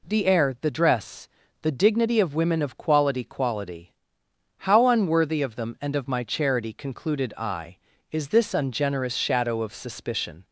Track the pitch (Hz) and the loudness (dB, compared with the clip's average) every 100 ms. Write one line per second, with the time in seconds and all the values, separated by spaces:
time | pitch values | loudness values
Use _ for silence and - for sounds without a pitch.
0 | - 220 185 185 139 127 156 123 165 117 | 0 0 4 4 2 0 -4 2 2 2
1 | - - - _ _ _ 160 127 202 220 | -2 -18 -20 _ _ _ -4 2 2 2
2 | 233 233 175 147 165 165 143 - - 147 | 2 2 2 0 0 0 -2 -4 2 4
3 | 143 127 117 - 123 110 95 85 87 _ | 4 -2 -6 -2 -2 -2 -6 -10 -14 _
4 | _ _ _ _ _ _ 190 214 254 233 | _ _ _ _ _ _ 4 6 6 4
5 | 185 165 151 156 135 110 113 117 143 143 | 2 2 2 0 -2 -2 -6 -4 -4 -2
6 | 131 123 120 - 143 127 110 - 139 127 | -2 -4 -4 -2 0 0 -2 -8 -10 -6
7 | 160 143 127 - 110 87 80 95 _ _ | -4 -2 -4 -4 -6 -6 -8 -18 _ _
8 | _ 156 143 220 226 170 135 - 143 139 | _ -6 2 0 2 -2 -2 -2 -2 -2
9 | 127 - - 127 117 113 110 - 123 - | -4 -4 0 0 0 -2 -4 -8 -12 -8
10 | - 113 - 78 - | -6 -6 -8 -12 -20